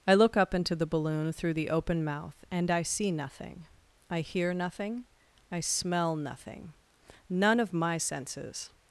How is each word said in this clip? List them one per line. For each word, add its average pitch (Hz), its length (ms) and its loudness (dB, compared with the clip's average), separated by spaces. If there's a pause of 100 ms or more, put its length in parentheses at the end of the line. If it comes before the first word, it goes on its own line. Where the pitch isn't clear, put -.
I 196 80 8
look 220 200 8
up 190 200 4
into 175 200 0
the 160 120 0
balloon 156 440 0
through 165 220 -2
the 156 160 -2
open 165 340 0
mouth, 151 300 -6 (160)
and 175 220 0
I 170 100 2
see 196 300 -2
nothing; 156 560 -8 (420)
I 170 120 -2
hear 175 300 -2
nothing; 202 520 -4 (480)
I 175 80 -4
smell 170 560 0
nothing. 147 580 -10 (560)
None 202 300 4
of 220 120 0
my 165 280 0
senses - 720 -8 (180)